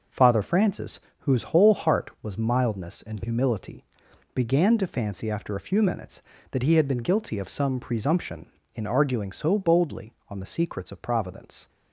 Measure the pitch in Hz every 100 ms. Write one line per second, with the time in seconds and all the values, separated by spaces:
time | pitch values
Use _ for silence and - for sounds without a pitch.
0 | _ - 127 113 101 180 208 - 98 -
1 | _ _ - 127 - 165 214 208 - 113
2 | - - 90 92 113 123 123 98 87 -
3 | - 107 113 117 131 104 - 127 _ _
4 | _ - _ - 113 135 190 226 196 -
5 | 107 98 107 104 - 98 - 202 202 -
6 | - - _ - _ 127 131 160 139 123
7 | 117 208 214 104 95 - 143 127 - 117
8 | 113 175 - 80 82 _ _ - 104 123
9 | 147 120 98 - 151 202 175 175 160 92
10 | 104 _ _ 101 95 - 170 - 90 92
11 | - 117 95 85 - - - _ _